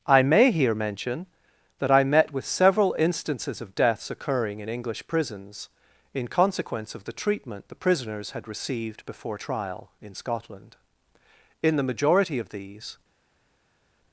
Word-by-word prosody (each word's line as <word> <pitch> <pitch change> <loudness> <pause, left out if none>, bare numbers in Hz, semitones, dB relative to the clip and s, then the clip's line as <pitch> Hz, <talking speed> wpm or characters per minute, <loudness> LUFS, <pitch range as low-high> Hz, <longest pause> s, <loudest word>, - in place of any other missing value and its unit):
I 135 -2 +8
may 215 - +7
here 130 - +2
mention 110 - -4 0.5
that 135 -1 0
I 135 0 +8
met 150 +2 +4
with 135 - -4
several 190 +1 +4
instances 160 -6 -1
of 100 -4 -12
deaths 115 -2 +2
occurring 115 -7 -3
in 105 +1 -8
English 120 -1 -6
prisons 105 -11 -4 0.4
in 130 -3 -3
consequence 175 - 0
of 100 - -13
the - - -8
treatment 125 - -4
the - - -13
prisoners 120 - -1
had - - -9
received 110 0 -6
before - - -8
trial - - -6
in 105 -2 -16
Scotland. 115 -4 -8 0.8
In 160 -1 +3
the 140 - +1
majority 145 - +2
of 115 - -7
these 100 +1 -11
125 Hz, 145 wpm, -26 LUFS, 110-160 Hz, 0.8 s, I